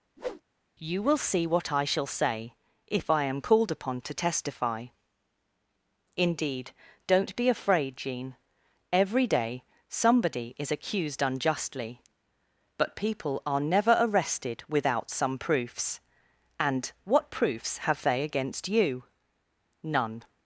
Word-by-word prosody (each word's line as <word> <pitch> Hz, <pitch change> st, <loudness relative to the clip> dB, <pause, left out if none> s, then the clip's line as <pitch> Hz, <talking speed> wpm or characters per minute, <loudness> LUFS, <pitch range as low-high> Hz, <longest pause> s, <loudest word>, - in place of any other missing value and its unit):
You 170 Hz, +5 st, -3 dB
will 300 Hz, +6 st, +4 dB
see 180 Hz, -9 st, +1 dB
what 165 Hz, -1 st, 0 dB
I 140 Hz, 0 st, +2 dB
shall 140 Hz, 0 st, 0 dB
say, 115 Hz, -2 st, -2 dB, 0.3 s
if 205 Hz, -6 st, -2 dB
I 155 Hz, -2 st, +4 dB
am 135 Hz, 0 st, -2 dB
called 220 Hz, +3 st, +4 dB
upon 130 Hz, -4 st, -5 dB
to 150 Hz, -, -7 dB
testify. 135 Hz, -9 st, -1 dB, 1.3 s
Indeed, 155 Hz, -7 st, 0 dB, 0.4 s
don't 190 Hz, +1 st, +4 dB
be 245 Hz, +1 st, +1 dB
afraid, 175 Hz, -, +2 dB
Jean. 130 Hz, -1 st, -7 dB, 0.6 s
Every 200 Hz, +8 st, +4 dB
day 125 Hz, -, -1 dB, 0.2 s
somebody 170 Hz, -, +2 dB
is 145 Hz, -1 st, -5 dB
accused 150 Hz, -1 st, -3 dB
unjustly; 130 Hz, -3 st, -1 dB, 0.8 s
but -, -, 0 dB
people 195 Hz, -10 st, -3 dB
are 140 Hz, -1 st, 0 dB
never 200 Hz, +10 st, +5 dB
arrested 190 Hz, -, +1 dB
without 140 Hz, -5 st, +1 dB
some 130 Hz, 0 st, -1 dB
proofs, 120 Hz, -1 st, -1 dB, 0.6 s
and 130 Hz, -3 st, 0 dB
what 290 Hz, +7 st, +3 dB
proofs 115 Hz, -, -1 dB
have 155 Hz, -2 st, 0 dB
they 125 Hz, +2 st, +2 dB
against 140 Hz, +2 st, -3 dB
you? 190 Hz, -, +2 dB, 0.8 s
None." 115 Hz, -7 st, -1 dB
145 Hz, 120 wpm, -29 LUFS, 130-185 Hz, 1.3 s, never